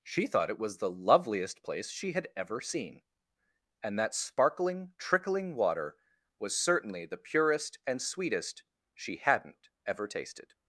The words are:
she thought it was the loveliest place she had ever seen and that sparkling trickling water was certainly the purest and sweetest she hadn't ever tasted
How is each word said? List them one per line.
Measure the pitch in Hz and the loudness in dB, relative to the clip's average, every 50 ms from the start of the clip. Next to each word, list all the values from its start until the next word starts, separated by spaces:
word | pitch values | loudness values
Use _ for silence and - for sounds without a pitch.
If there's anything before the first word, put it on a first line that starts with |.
| _ | _
she | - - 165 208 | -2 0 0 0
thought | - - 101 82 82 | 2 2 0 0 0
it | 104 - | -2 -4
was | 110 107 98 | -4 -6 -4
the | - 107 95 | -4 -4 -4
loveliest | 90 92 92 101 135 170 175 120 107 95 90 98 - _ - | -4 -2 6 8 8 8 8 2 -2 -2 -2 -4 -8 _ -8
place | - 73 82 - - | -6 -6 -6 -6 -8
she | - - - 190 160 | -8 -6 -6 -4 -4
had | 185 - - _ | -4 -6 -6 _
ever | 95 92 - - - | -8 -6 -6 -6 -8
seen | - - - 160 110 82 - - _ _ _ _ _ _ _ _ _ _ _ _ _ _ _ _ - | -6 -6 -6 -6 -6 -8 -12 -18 _ _ _ _ _ _ _ _ _ _ _ _ _ _ _ _ -6
and | 107 101 104 | -4 0 0
that | 110 107 - | 0 0 0
sparkling | - - - _ - 127 151 - - 180 185 180 185 185 180 _ | -6 -6 -4 _ 4 4 4 4 2 0 0 0 -4 -8 -12 _
trickling | - - - - 185 185 196 190 196 190 180 156 | -12 0 2 2 2 2 0 -2 0 -2 -4 0
water | 120 104 87 82 82 76 73 - _ _ _ _ _ _ _ _ _ | 2 2 4 4 0 -4 -6 -8 _ _ _ _ _ _ _ _ _
was | 104 98 - | -6 -2 -2
certainly | - - 175 175 - - 107 95 87 82 | 0 2 4 2 2 2 -4 -8 -8 -8
the | 82 - | -8 -10
purest | - _ - - 156 156 156 151 151 - - - - _ | -12 _ 0 2 4 4 4 2 0 -2 -8 -12 -8 _
and | 139 127 139 | -4 -4 -2
sweetest | - - - 180 190 151 107 87 - - - - _ _ _ _ _ _ _ | -4 -6 -4 -2 -2 0 0 0 -2 -4 -10 -12 _ _ _ _ _ _ _
she | - - - 92 | -12 -8 -8 -8
hadn't | - - 139 135 - - 73 - _ _ _ _ _ _ | 0 4 4 4 4 2 -8 -20 _ _ _ _ _ _
ever | 104 95 - 104 | -6 -4 -2 -4
tasted | 104 - 82 65 - - - - _ _ _ _ | -4 -4 -6 -6 -6 -12 -18 -20 _ _ _ _